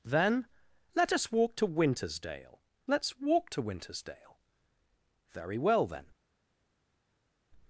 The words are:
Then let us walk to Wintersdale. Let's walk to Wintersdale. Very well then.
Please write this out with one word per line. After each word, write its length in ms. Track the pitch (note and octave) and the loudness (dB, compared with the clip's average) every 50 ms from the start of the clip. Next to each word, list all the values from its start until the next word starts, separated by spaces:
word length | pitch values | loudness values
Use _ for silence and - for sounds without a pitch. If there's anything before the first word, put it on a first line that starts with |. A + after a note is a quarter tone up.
| _ | _
Then 440 | A#2 C3 D#3 F3+ G#3 A#3 B3+ A#3 - - - - _ _ _ _ _ _ | 0 2 2 4 4 2 0 -2 -6 -18 -20 -20 _ _ _ _ _ _
let 180 | E4 F4 - F#4 | 0 2 2 2
us 180 | - - - | -2 -2 0
walk 240 | A3+ A3+ A#3 A#3 - | 2 2 2 2 2
to 100 | - A3 | 0 -2
Wintersdale. 920 | F#3 D#3 D#3+ E3 C#3+ B2+ - - E2+ - - - E2+ D2+ C#2 B1+ B1 - _ _ _ _ _ _ | 0 4 4 4 4 4 0 -2 -6 -6 -8 -8 -10 -10 -10 -12 -18 -20 _ _ _ _ _ _
Let's 320 | - C#4 D4 - - - - | -2 0 0 0 -6 -8 -4
walk 300 | C#4 C#4+ D#4+ E4+ E4+ - | 0 2 2 2 2 -2
to 100 | - D3+ | -6 -4
Wintersdale. 760 | A#2+ G#2 F#2+ E2+ - - - - - D2+ - - - - - _ _ _ _ _ _ _ _ _ _ _ _ _ _ _ _ _ _ _ | -4 -4 -6 -8 -10 -12 -12 -12 -12 -12 -16 -16 -18 -20 -20 _ _ _ _ _ _ _ _ _ _ _ _ _ _ _ _ _ _ _
Very 280 | - E2+ E2 F2+ G#2 | -12 -10 -6 -6 -4
well 280 | A#2 C#3 G3 A#3 G#3+ C3+ | 0 2 2 2 2 2
then. 200 | F2 D#2+ C#2 - - - _ _ _ _ _ _ _ _ _ _ _ _ _ _ _ _ _ _ _ _ _ _ _ _ _ _ _ - - - | 0 -4 -12 -12 -18 -20 _ _ _ _ _ _ _ _ _ _ _ _ _ _ _ _ _ _ _ _ _ _ _ _ _ _ _ -20 -20 -20